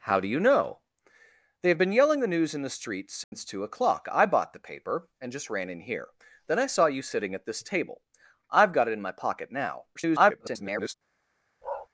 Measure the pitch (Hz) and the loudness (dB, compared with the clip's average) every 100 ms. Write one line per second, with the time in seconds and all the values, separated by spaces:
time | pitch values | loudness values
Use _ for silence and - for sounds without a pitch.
0 | - 98 95 131 226 254 73 - _ _ | 2 0 2 0 2 2 0 -8 _ _
1 | _ _ - _ _ _ 180 165 185 220 | _ _ -20 _ _ _ 2 4 4 6
2 | 294 294 208 170 156 151 135 - - 95 | 4 4 2 2 0 -2 -6 -8 -6 -6
3 | - - - - - 98 104 - 254 - | -8 -14 -14 -14 -10 -8 -8 0 0 0
4 | - 147 208 143 82 - - 71 - 143 | -2 2 4 4 0 -10 -16 -12 -6 -6
5 | _ _ 123 135 - 104 92 87 110 90 | _ _ -12 -10 -6 -6 -6 -10 -8 -8
6 | 60 _ - - - 180 269 - 160 135 | -8 _ -20 -20 -2 0 0 4 4 2
7 | - 113 98 95 - 110 - 190 127 - | -4 -4 -2 -6 -8 -10 -4 -4 -4 -10
8 | _ _ _ _ _ 156 208 151 117 110 | _ _ _ _ _ 4 6 4 2 0
9 | 95 - 120 95 - 127 113 64 - - | -6 -4 -4 -4 -6 -6 -6 -6 -16 -4
10 | 165 156 202 - - 110 98 101 104 - | 0 4 4 2 -8 -6 -6 -4 -6 -8
11 | _ _ _ _ _ _ 539 554 - | _ _ _ _ _ _ -10 -10 -10